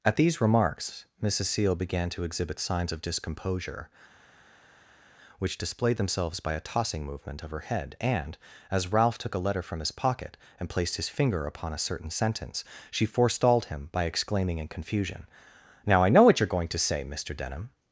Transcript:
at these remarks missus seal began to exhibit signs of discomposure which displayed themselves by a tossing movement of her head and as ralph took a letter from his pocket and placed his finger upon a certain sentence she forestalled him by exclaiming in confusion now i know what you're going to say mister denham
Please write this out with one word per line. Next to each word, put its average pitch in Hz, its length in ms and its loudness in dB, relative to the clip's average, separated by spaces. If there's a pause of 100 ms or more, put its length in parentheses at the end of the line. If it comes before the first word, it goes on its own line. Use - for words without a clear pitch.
at 107 120 4
these 160 260 4
remarks 110 640 2 (160)
missus 101 260 0
seal 98 280 2
began 87 340 -2
to 87 140 -4
exhibit 87 360 -4
signs 87 320 -2
of 82 120 -8
discomposure 85 880 -6 (1500)
which - 220 -2
displayed 117 400 0
themselves 90 420 -2
by 80 140 -2
a 78 60 -4
tossing 85 440 -4
movement 71 380 -10
of 76 80 -10
her 76 80 -6
head 73 420 -6
and 90 380 -2 (320)
as 92 200 0
ralph 113 280 4
took - 160 -6
a 92 100 -2
letter 98 160 0
from 85 200 -6
his 73 100 -4
pocket - 480 -2 (200)
and 90 120 -4
placed - 260 0
his 95 120 -4
finger 101 360 0
upon 80 260 -6
a 76 140 -4
certain 82 240 -6
sentence - 560 -2 (260)
she - 140 0
forestalled 120 600 4
him 76 260 -8
by 87 120 0
exclaiming 90 520 0
in 78 120 -6
confusion 92 580 -4 (580)
now 92 180 6
i 92 60 6
know 170 140 10
what 240 180 8
you're 104 60 4
going 87 220 0
to 90 100 -4
say 73 240 0
mister 69 320 -8
denham 67 340 -6 (220)